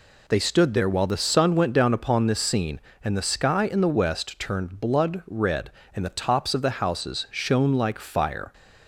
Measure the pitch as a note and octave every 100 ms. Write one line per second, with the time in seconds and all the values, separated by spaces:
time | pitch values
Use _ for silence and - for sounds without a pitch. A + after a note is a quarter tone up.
0 | - - _ G2+ - - E3+ A#2 F#2+ F#2
1 | F#2+ G2+ - - E3 E3+ E3+ C3+ B2 A2+
2 | - A#2 A2+ G#2+ - A2+ E2 C#2+ - -
3 | A2 G2 - - C3 F3+ G#3+ G3 F3+ C#3+
4 | E2+ - - - - G2 F2+ F#2+ A#2 C3+
5 | E3 F3 - A2 G2+ D2+ - - - -
6 | F2+ - - B2+ - C#3 C3 A#2+ F#2 F2
7 | - C2 - - - B2+ C#3 C3+ A2 G#2+
8 | - F2 D2+ A#1+ - - - -